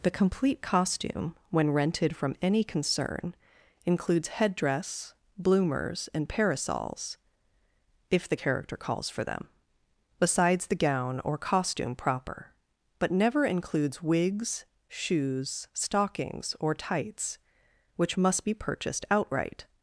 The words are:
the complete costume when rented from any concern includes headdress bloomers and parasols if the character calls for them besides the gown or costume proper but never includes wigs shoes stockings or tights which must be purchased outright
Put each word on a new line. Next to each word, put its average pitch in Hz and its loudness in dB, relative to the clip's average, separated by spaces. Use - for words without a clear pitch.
the 180 4
complete 233 2
costume - 0
when 156 4
rented 151 2
from 139 -2
any 208 2
concern - -2
includes 170 2
headdress 175 -2
bloomers 185 2
and 151 -2
parasols - -2
if - 2
the 156 0
character - -2
calls - -4
for - -6
them - -8
besides 180 4
the 196 0
gown 131 0
or 151 0
costume - -2
proper - -4
but 180 2
never 233 4
includes 156 0
wigs 175 0
shoes 135 -2
stockings - -2
or 156 0
tights - -4
which 170 0
must 185 2
be 214 0
purchased - -4
outright - -2